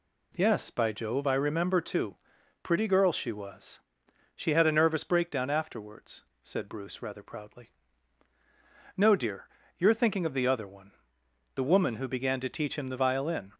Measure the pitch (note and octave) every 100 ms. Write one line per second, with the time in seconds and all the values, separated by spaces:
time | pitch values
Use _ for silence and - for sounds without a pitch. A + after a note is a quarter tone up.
0 | _ _ _ - G#3 F3+ - - A2 G#2+
1 | G#2+ B2+ C#3 C3+ D3 D#3+ F3+ F3+ - E3
2 | G#2+ - _ _ _ _ - E3+ G#3+ F#3+
3 | F#3+ - B2+ G#2 G2 F#2+ - - _ _
4 | _ _ _ - E3 D3+ D#3+ D3+ D#3+ D3+
5 | - F3 E3+ C3+ C3 D3+ D#3 A#2 G#2 G#2+
6 | - - _ _ - A#2 G#2 G#2+ G2 -
7 | A2+ G#2 - A2+ G#2+ - A#2 _ _ _
8 | _ _ _ _ _ _ _ - - -
9 | G#3 F#3+ A#2 G2 - _ _ _ F#3 A3+
10 | A#3 F#3+ E3 C3+ B2 B2+ G2+ G2 G2 _
11 | _ _ _ _ _ - C3 F#3+ D#3 G#2+
12 | B2+ B2 C3 C3 B2+ - D3 - C3 B2+
13 | C3 C3+ D3 D#3 G2